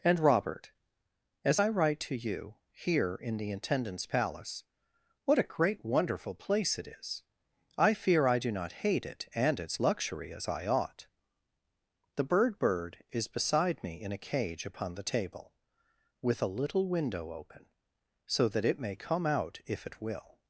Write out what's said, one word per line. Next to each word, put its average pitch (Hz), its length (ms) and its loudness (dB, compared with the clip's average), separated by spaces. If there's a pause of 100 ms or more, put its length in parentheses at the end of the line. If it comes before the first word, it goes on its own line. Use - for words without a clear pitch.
"And, 175 160 4
Robert, 127 520 4 (720)
as 147 180 4
I 202 100 4
write 160 320 2
to - 140 -4
you 101 420 -4 (160)
here 107 480 0
in 110 200 -4
the 104 120 -4
Intendant's 104 560 -2
palace 85 580 -4 (600)
(what 285 140 4
a - 140 -2
great 185 340 0
wonderful 117 480 0
place - 440 -2
it - 80 -8
is! - 360 -12 (560)
I 202 160 6
fear 160 340 4
I 123 100 6
do 120 140 0
not 90 320 -6
hate 202 220 0
it - 280 -10
and 131 240 2
its 85 220 -6
luxury 82 540 0
as - 160 -6
I 80 160 -4
ought!), 117 400 -2 (1120)
the 139 80 0
bird 202 340 2
bird 87 520 0
is 113 160 -2
beside - 560 0
me 82 200 -8
in 101 100 -6
a 98 60 -4
cage 90 480 -4
upon 87 300 -6
the 98 80 -8
table, - 500 -4 (680)
with 120 220 0
a 98 160 0
little 185 320 0
window 98 420 -2
open, - 340 -14 (600)
so 117 240 2
that 104 160 0
it 151 120 2
may 104 180 -4
come 170 300 -2
out 117 380 -2
if - 220 -6
it - 160 -10
will. - 480 -8